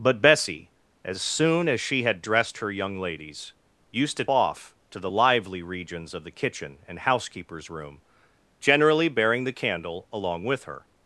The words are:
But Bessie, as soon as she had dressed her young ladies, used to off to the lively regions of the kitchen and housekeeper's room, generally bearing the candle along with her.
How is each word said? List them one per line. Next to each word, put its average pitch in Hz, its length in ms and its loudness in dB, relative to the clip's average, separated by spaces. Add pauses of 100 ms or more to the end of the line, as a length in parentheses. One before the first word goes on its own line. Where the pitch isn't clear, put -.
But 123 160 4
Bessie, 107 520 4 (340)
as 92 160 -6
soon 165 480 2
as 120 100 0
she 135 220 -2
had 107 220 0
dressed 110 340 2
her 104 140 -4
young 98 260 -4
ladies, 78 560 -8 (380)
used 135 260 -2
to 127 120 -2
off 110 480 0 (140)
to 104 80 -12
the 92 100 -4
lively 98 540 2
regions 85 520 -10
of 82 120 -10
the 85 100 -16
kitchen 76 500 -6
and 87 140 -12
housekeeper's 92 720 -4
room, 76 320 -12 (580)
generally 156 480 6
bearing 120 380 2
the 131 80 -2
candle 87 580 -4
along 90 320 -4
with 131 220 -4
her. 71 200 -14 (200)